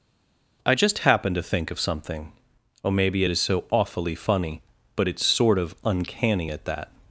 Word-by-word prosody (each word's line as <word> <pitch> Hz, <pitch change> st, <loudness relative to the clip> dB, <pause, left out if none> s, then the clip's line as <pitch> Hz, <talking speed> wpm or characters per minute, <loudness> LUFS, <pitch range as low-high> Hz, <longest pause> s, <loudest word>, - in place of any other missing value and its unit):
"I -, -, +6 dB
just 210 Hz, 0 st, +3 dB
happened 95 Hz, -2 st, +4 dB
to 85 Hz, -, -1 dB
think 80 Hz, -3 st, -3 dB
of -, -, -5 dB
something. 80 Hz, -1 st, -5 dB, 0.5 s
Oh, 100 Hz, -, +1 dB
maybe 95 Hz, 0 st, +2 dB
it 90 Hz, -, +3 dB
is 90 Hz, 0 st, +1 dB
so 95 Hz, -2 st, +1 dB
awfully 85 Hz, -2 st, 0 dB
funny, 85 Hz, -4 st, -2 dB, 0.3 s
but -, -, +1 dB
it's -, -, -1 dB
sort 110 Hz, -5 st, +5 dB
of 85 Hz, -3 st, -4 dB
uncanny 95 Hz, -3 st, -1 dB
at 75 Hz, -, -9 dB
that. -, -, -6 dB
90 Hz, 175 wpm, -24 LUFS, 80-100 Hz, 0.5 s, I